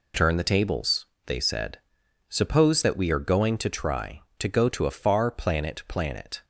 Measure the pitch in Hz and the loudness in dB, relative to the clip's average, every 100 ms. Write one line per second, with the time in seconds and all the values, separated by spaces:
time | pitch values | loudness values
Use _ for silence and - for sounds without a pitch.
0 | _ - 82 85 - 101 104 67 - - | _ 0 2 2 2 2 2 -2 -2 -4
1 | - _ - 64 - 55 55 - _ _ | -4 _ -8 -4 -2 -2 -6 -10 _ _
2 | _ _ _ - 101 151 156 156 104 95 | _ _ _ -2 2 4 4 4 0 0
3 | 90 73 71 92 110 113 107 - 80 64 | 0 0 2 2 2 0 -4 -4 -4 -4
4 | 50 - _ _ 101 110 120 - 73 - | -6 -14 _ _ -2 2 2 2 -4 0
5 | 104 101 117 - - 78 76 - - 95 | 0 2 0 -2 -2 -2 -2 -8 -8 -4
6 | 78 57 - - | -4 -6 -12 -16